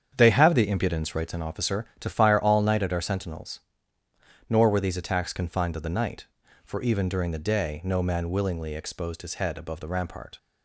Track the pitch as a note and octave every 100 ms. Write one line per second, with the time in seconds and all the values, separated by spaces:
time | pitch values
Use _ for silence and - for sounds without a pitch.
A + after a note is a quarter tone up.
0 | _ - A#2 A2+ D#3+ C#3+ G2 F#2+ F#2 E2
1 | D#2 E2 D#2+ E2+ D#2+ - - G2+ - _
2 | G#2 - G#2+ G#2 G#2 G#2+ G#2 G#2+ F#2 F2
3 | - F#2+ - D#2+ F#2 - _ _ _ _
4 | _ _ _ _ _ A2+ A2+ G2+ F#2+ F2+
5 | - F#2 E2+ - F2 - F2 D#2+ E2 F#2+
6 | A2+ - - _ _ _ _ G2 B2 G2+
7 | F#2 F#2 F2 D#2+ F2+ G#2+ D#2+ D#2 F2+ F#2
8 | F2+ F2 E2+ F#2+ G2 E2+ D#2+ D2+ - -
9 | E2+ E2 E2 - F#2 D#2 D#2 D#2+ D#2+ F2+
10 | F2 - - - _ _